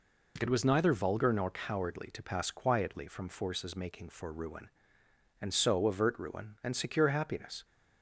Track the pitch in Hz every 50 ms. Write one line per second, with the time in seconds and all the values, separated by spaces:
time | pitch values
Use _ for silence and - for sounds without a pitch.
0 | _ _ _ _ _ _ _ - 117 117 127 117 - 135 135 156 165 180 135 95
1 | 101 92 101 117 127 127 113 104 92 92 - - - - 110 98 92 87 82 -
2 | - - - - - - - 90 - - - - - 131 123 113 95 - - 87
3 | 71 82 - - 95 87 - - 107 92 90 - - 87 90 95 90 87 - -
4 | 85 80 - - - 82 78 80 82 80 80 80 - - _ _ _ _ _ _
5 | _ _ _ _ _ _ _ _ 104 101 - - - 123 104 87 98 110 95 95
6 | 107 117 - - 87 76 - - 113 107 104 _ - 123 127 - - 123 - 156
7 | 156 143 139 151 156 - - 80 - - - - - _ _ _ _ _ _ _